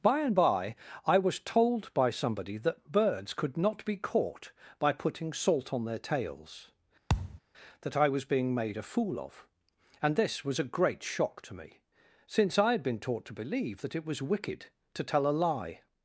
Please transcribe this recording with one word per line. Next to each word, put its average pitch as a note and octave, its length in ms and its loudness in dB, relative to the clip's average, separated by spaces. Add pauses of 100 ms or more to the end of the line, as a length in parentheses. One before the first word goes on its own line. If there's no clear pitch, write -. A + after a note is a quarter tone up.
By C4+ 200 4
and C4 140 0
by A2+ 420 2 (300)
I E3+ 120 6
was F#3 220 2
told A#3 540 0
by B2+ 160 4
somebody G#2 480 -2
that D3 340 -4
birds C#3+ 420 0
could C3+ 240 -4
not F#3+ 260 0
be G#3 140 -4
caught - 540 -2 (280)
by C#3+ 140 4
putting D#3+ 400 -4
salt D3 400 0
on A#2+ 120 -2
their A2+ 140 -4
tails; D#2+ 720 -6 (1120)
that C#3 140 -6
I D3 120 6
was C3+ 160 0
being B2+ 300 2
made A2 240 -2
a G#2+ 40 -6
fool F#3 380 -2
of, - 260 -14 (560)
and D3+ 140 2
this - 300 0
was C3+ 120 0
a C#3 140 -2
great D#3+ 320 0
shock - 380 -2
to - 120 -16
me, E2 260 -16 (460)
since G3+ 320 2
I G#3+ 140 4
had G#3 100 0
been B2 180 -2
taught - 260 -4
to G#2+ 140 -12
believe C#3+ 420 -4
that C3+ 120 -6
it D#3+ 120 -4
was D3+ 160 -4
wicked - 460 -4 (260)
to D3 100 -6
tell C#3+ 240 2
a D3 80 2
lie. C3+ 460 -2 (220)